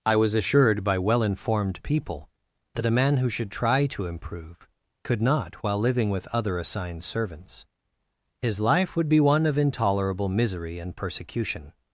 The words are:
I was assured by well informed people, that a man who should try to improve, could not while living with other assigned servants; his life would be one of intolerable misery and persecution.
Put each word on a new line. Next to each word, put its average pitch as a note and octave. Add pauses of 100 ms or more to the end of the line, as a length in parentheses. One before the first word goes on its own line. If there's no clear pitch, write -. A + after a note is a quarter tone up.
I A2
was A2
assured A2
by F#2+
well G#2+
informed G#2
people, C#3 (440)
that A2+
a A#2
man C#3
who B2+
should A2+
try C3
to G2
improve, E2+ (360)
could A2+
not A#2+
while G2+
living A#2
with F#2+
other G#2
assigned F2
servants; F#2 (760)
his G#2+
life D#3
would E3
be D#3
one D3
of D3
intolerable G2
misery F2+
and F2
persecution. F2 (200)